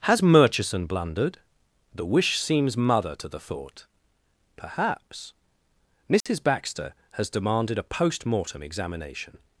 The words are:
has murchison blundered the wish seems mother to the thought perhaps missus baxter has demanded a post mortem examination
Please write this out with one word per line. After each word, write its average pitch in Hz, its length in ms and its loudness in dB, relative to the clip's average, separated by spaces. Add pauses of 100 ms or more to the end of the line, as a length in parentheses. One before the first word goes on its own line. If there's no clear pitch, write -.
has 214 180 4
murchison 120 640 6
blundered 90 500 -4 (560)
the 87 140 -6
wish 156 320 2
seems 139 360 0
mother 117 420 2
to - 120 -12
the 78 100 -12
thought 69 460 -12 (680)
perhaps - 800 -8 (760)
missus 202 300 0
baxter - 560 -4 (160)
has - 180 -4
demanded 110 480 0
a - 60 -4
post - 420 -2
mortem 101 380 -2
examination 82 720 -10 (240)